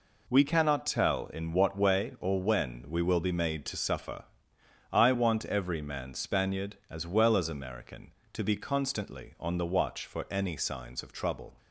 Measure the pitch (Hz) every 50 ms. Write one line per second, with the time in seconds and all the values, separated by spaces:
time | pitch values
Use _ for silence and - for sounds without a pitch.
0 | _ _ _ _ _ - 123 135 143 139 165 165 160 156 147 139 - - - 117
1 | 98 82 73 64 58 - - 80 82 82 82 90 98 - - 98 101 98 95 95
2 | 107 135 135 - - 95 98 95 92 101 110 95 73 64 58 60 64 69 80 85
3 | 85 87 90 85 82 92 87 85 85 80 80 78 - - - - - - 87 78
4 | - - 55 50 - - _ _ _ _ _ _ _ _ _ _ _ _ - 104
5 | 113 127 127 120 120 113 110 110 - - 101 104 92 90 87 76 76 73 71 67
6 | 64 65 65 - - - - 95 95 95 95 95 98 101 - - _ _ - 82
7 | 80 85 90 107 110 117 110 98 82 80 78 69 67 64 62 60 58 - - 55
8 | 50 - _ _ _ _ - - 101 101 107 101 - - 139 139 139 131 - -
9 | 95 - - 65 58 57 - _ - 85 87 87 87 85 92 92 76 65 - -
10 | - - - 80 - - 92 98 98 95 80 76 - - 71 64 62 58 64 -
11 | - 71 - - - 87 78 65 60 53 - _ _ _